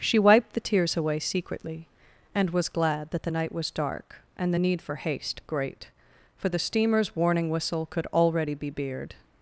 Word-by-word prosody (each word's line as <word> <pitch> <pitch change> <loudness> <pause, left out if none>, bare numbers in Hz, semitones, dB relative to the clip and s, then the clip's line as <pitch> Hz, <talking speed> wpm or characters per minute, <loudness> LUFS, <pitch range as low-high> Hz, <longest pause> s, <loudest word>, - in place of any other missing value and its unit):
She 225 - +4
wiped 210 +2 +8
the - - -1
tears 185 -7 +1
away 155 -2 0
secretly, 165 -1 -4 0.5
and 195 -3 +2
was 175 0 0
glad 155 -2 -1
that 170 - -3
the - - -4
night 160 -1 -1
was 165 -1 -3
dark 150 -3 -5 0.2
and 180 -1 0
the - - +2
need 180 0 +2
for 145 -2 -7
haste 145 -1 -4
great, 135 -4 -4 0.5
for 190 - -1
the 175 -1 -1
steamer's 220 +1 +2
warning 170 0 +2
whistle 160 0 -1
could 165 0 -4
already 165 -2 +3
be 145 0 -6
beard. 135 -2 -6
165 Hz, 185 wpm, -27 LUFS, 155-180 Hz, 0.5 s, wiped